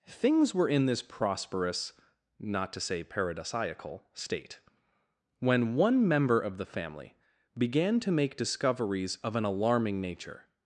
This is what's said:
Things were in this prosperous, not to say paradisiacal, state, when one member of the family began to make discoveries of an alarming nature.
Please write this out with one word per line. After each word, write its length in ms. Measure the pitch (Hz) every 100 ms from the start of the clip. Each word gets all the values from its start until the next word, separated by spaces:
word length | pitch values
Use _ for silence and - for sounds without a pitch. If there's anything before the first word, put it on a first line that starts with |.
Things 480 | - - 240 320 277
were 160 | 185 151
in 180 | 143 135
this 140 | 120
prosperous, 920 | - - 107 95 - 95 90 87 - _ _ _ _ _
not 340 | 104 98 95
to 60 | 92
say 240 | - 87
paradisiacal, 1000 | 82 - 90 82 78 117 101 78 78 73 _
state, 460 | - - 82 - - _ _ _ _ _ _ _ _
when 360 | 127 123 113
one 320 | 123 208 262 202
member 320 | 147 139 113
of 180 | 104 92
the 80 |
family 500 | 95 - 82 76 - _ _ _ _ 120
began 420 | 120 143 185 233
to 120 | 208
make 240 | 160 143
discoveries 840 | - 117 - 131 123 107 95 95 -
of 180 | 117
an 100 | 113
alarming 560 | 107 98 110 120 110 98
nature. 460 | 92 85 73 73 _ _